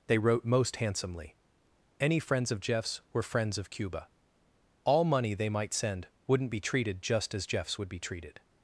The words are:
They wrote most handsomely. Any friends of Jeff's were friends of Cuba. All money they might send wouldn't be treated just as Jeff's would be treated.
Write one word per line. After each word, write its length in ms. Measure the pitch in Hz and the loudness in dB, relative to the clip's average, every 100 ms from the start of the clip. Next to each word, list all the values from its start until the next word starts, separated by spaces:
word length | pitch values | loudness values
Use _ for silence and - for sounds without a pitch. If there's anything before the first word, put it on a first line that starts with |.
| - | 2
They 100 | 113 | 4
wrote 280 | 113 117 | 6 4
most 320 | 113 127 120 - | 4 2 2 -2
handsomely. 580 | 110 95 95 85 80 _ _ _ _ _ _ _ | -2 -2 -6 -8 -12 _ _ _ _ _ _ _
Any 200 | 143 160 | 2 2
friends 320 | - 131 123 | 2 0 0
of 80 | 104 | -2
Jeff's 420 | - 113 - - _ | 0 0 -2 -8 _
were 80 | 117 | -4
friends 360 | - 120 107 98 | 0 0 0 -4
of 120 | 95 | -8
Cuba. 380 | - 98 80 - _ _ _ _ _ _ _ | -6 -6 -6 -10 _ _ _ _ _ _ _
All 200 | - 151 | 2 4
money 300 | 170 135 117 | 4 2 2
they 160 | 101 107 | 0 0
might 240 | 104 107 | 0 -2
send 340 | - 110 95 - _ - | -2 -2 -4 -8 _ 2
wouldn't 220 | 131 131 | 2 2
be 100 | 113 | -4
treated 420 | - 131 107 92 | 0 0 0 -4
just 320 | - 113 - | 0 0 0
as 120 | 104 | -6
Jeff's 340 | - 101 90 - | -2 -2 -2 -6
would 120 | 95 | -6
be 100 | 90 | -8
treated. 400 | - 87 80 - _ _ | -8 -10 -12 -18 _ _